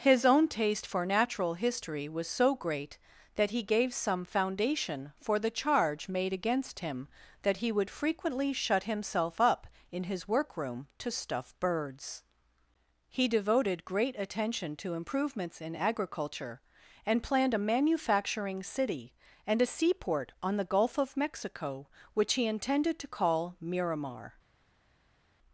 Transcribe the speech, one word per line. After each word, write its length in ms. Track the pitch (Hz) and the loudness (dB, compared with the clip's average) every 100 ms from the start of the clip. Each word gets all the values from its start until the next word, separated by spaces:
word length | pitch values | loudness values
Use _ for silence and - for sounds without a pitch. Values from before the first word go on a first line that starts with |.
His 240 | 269 254 | 6 6
own 220 | 247 285 320 | 8 6 6
taste 400 | 220 214 214 - | 2 0 0 -2
for 180 | 190 | -2
natural 480 | 180 202 240 - 175 | 2 2 2 0 -2
history 560 | 170 240 240 - 151 147 | 0 -2 -2 -6 -6 -4
was 180 | 160 165 | -4 -6
so 280 | - 254 | 4 4
great 420 | 277 175 147 147 - _ - - | 4 -2 -2 -6 -14 _ -20 -10
that 160 | - 202 | -2 0
he 100 | 233 | 0
gave 320 | 202 220 254 | 2 2 2
some 320 | - - 180 | 0 -2 -2
foundation 880 | 180 202 190 190 240 302 - 139 143 | 0 0 0 0 0 0 -2 -6 -8
for 220 | _ - 208 | _ -2 0
the 140 | 220 | 0
charge 580 | 226 294 277 165 151 - | -2 2 4 2 -2 -4
made 240 | 185 185 | -2 -2
against 460 | 190 214 262 - - | -2 0 0 -2 -8
him 280 | 165 127 143 - - - | -6 -6 -8 -16 -20 -2
that 140 | 202 190 | -2 0
he 140 | 233 | 0
would 200 | 208 196 | 2 0
frequently 600 | - 302 330 330 254 277 | 0 -2 0 -2 0 -2
shut 340 | 262 - 190 | -2 0 0
himself 540 | 208 208 208 185 165 - | 0 -4 -2 0 0 4
up 280 | 233 175 - - - | 4 4 -4 -20 -10
in 140 | 180 | -6
his 220 | 180 190 196 | -4 -6 0
workroom 600 | 233 302 - 135 120 143 _ | -2 0 -4 -6 -6 -10 _
to 140 | 247 | -8
stuff 420 | - - 127 - _ | -6 -4 -4 -6 _
birds. 640 | 185 165 143 135 - - _ _ _ _ _ _ _ _ _ | 0 0 -2 -8 -14 -14 _ _ _ _ _ _ _ _ _
He 180 | - 254 | -2 2
devoted 580 | 220 202 233 214 175 | 2 4 2 2 -2
great 340 | - 190 262 214 | -2 -2 0 -2
attention 560 | 196 208 220 233 165 151 | -6 -2 -2 -2 -6 -6
to 180 | 190 | -4
improvements 680 | 165 170 277 285 220 170 - | -4 -2 -2 -2 -4 -6 -8
in 140 | 160 | -10
agriculture, 840 | 170 214 226 190 - 147 - 127 117 _ _ - - | -2 -2 0 -4 -4 -6 -6 -8 -10 _ _ -20 -10
and 160 | - 226 | -2 -2
planned 320 | - 262 262 | 2 2 2
a 140 | 220 208 | 2 2
manufacturing 960 | 240 302 330 - 202 - - 196 190 | 2 2 2 2 0 0 -4 -4 -6
city, 500 | 190 - 262 151 117 _ - - | -6 -2 -2 -2 -8 _ -20 -14
and 160 | - 220 | -2 2
a 60 | 247 | 2
seaport 640 | - 330 - - 151 127 _ | 2 2 2 0 -2 -2 _
on 160 | 185 202 | -2 -2
the 140 | 185 | 2
Gulf 260 | 196 240 - | 2 2 0
of 180 | 269 | -2
Mexico 720 | - 302 - 196 - 147 135 143 - - | -2 -4 -4 -10 -6 -6 -8 -12 -20 -4
which 180 | - 208 | 0 2
he 140 | - 226 | 2 0
intended 500 | 214 - 277 311 320 | 0 0 2 2 -2
to 100 | - | -8
call 480 | - 180 160 175 180 | 0 2 2 -2 -6
Miramar. 720 | 165 180 175 156 139 120 113 - _ _ _ _ _ _ _ _ _ _ _ | -4 0 0 -2 -4 -8 -12 -16 _ _ _ _ _ _ _ _ _ _ _